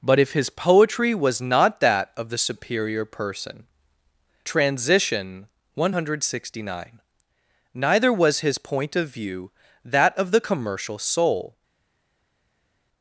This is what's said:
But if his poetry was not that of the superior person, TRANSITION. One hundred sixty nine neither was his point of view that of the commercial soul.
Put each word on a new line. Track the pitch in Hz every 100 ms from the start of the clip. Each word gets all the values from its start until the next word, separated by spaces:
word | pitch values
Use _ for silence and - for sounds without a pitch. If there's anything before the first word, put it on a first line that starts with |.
But | 117 135
if | 135
his | 156 127
poetry | - 175 185 214 - 233
was | 214 135 117
not | 127 127 196 -
that | 127 98 95 -
of | 113
the | 117
superior | - 113 - 113 110 110
person, | 110 - 101 95 - 107 113 _ _ _ _ _ _ _
TRANSITION. | - 160 143 135 123 190 - 107 95 92 104 _ _
One | - 180
hundred | 185 151 151
sixty | - 123 - 110
nine | 104 87 117 117 _ _ _ _ _ _ _
neither | 127 139 202 254
was | 214 160 147
his | 151 127
point | - 139 147
of | 180 156
view | 123 101 92 92 _ _ _
that | 120 139 170 -
of | 185
the | 220
commercial | - 175 110 95 - 104
soul. | - - 170 98 - _ _ _ _ _ _ _ _ _ _ _ _ _ _ _